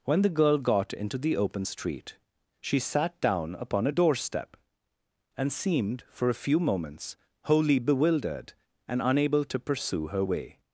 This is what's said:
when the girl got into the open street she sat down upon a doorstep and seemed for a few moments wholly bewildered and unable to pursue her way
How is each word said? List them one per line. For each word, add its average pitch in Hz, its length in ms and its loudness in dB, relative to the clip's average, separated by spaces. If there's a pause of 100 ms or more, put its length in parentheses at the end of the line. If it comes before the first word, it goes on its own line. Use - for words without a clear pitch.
when 165 180 2
the 202 80 2
girl 151 280 4
got 113 360 0
into 104 240 -4
the 131 200 -2
open 98 280 0
street - 520 -8 (460)
she - 180 0
sat 156 400 -2
down 87 360 0
upon 110 300 -2
a 147 60 0
doorstep 151 680 0 (800)
and 139 160 -2
seemed 123 580 -2
for - 200 0
a 120 60 2
few 147 240 0
moments 87 580 -4 (260)
wholly 151 360 4
bewildered 127 760 0 (340)
and 123 140 -2
unable 143 440 2
to 131 140 -6
pursue 87 480 -4
her 98 160 -2
way 87 380 -4 (140)